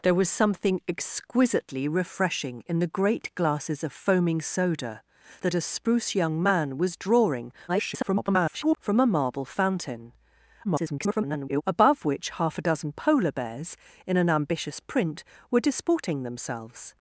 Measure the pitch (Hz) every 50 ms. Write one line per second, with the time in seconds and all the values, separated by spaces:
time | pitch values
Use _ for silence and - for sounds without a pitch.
0 | - 185 180 180 190 - - - 220 208 196 - - 196 185 180 _ - 175 -
1 | - - - - - - - 247 262 233 - - - - 139 131 135 147 156 180
2 | 175 - - - 190 180 - - - 131 123 120 - - 170 165 175 165 - -
3 | 190 202 233 - - - _ - 175 156 147 147 - - 156 - - 147 - -
4 | - - 190 180 175 170 165 160 151 - - 190 185 180 165 - 135 117 110 -
5 | _ _ _ _ _ - - - - 180 165 175 - - - - _ 226 233 240
6 | - - - 196 170 160 156 160 175 202 196 175 151 139 135 135 175 185 - _
7 | - 185 226 247 226 175 139 120 120 120 - - - - 175 202 - - - -
8 | - - 190 196 - - 196 185 175 160 - - - 311 320 _ - 202 202 226
9 | 262 247 185 151 135 127 - 139 135 - - - 190 190 190 175 - 160 120 117
10 | 117 117 _ _ _ _ _ _ _ _ _ - - 208 170 139 165 151 143 139
11 | - 196 - 220 214 139 147 143 139 135 143 143 - 190 175 - 214 240 - -
12 | - 151 139 - - - - - 170 160 - 175 156 175 160 - - 151 - -
13 | - 302 311 269 190 151 - - 123 113 113 127 160 - - _ - - - -
14 | - - 180 185 175 175 160 156 147 - 170 - - 151 - - _ - - 277
15 | 190 160 156 - - _ - - - _ - 240 - 294 - - - - 339 320
16 | - - 151 139 127 120 123 120 - - 123 117 113 113 123 - - - _ _
17 | _ _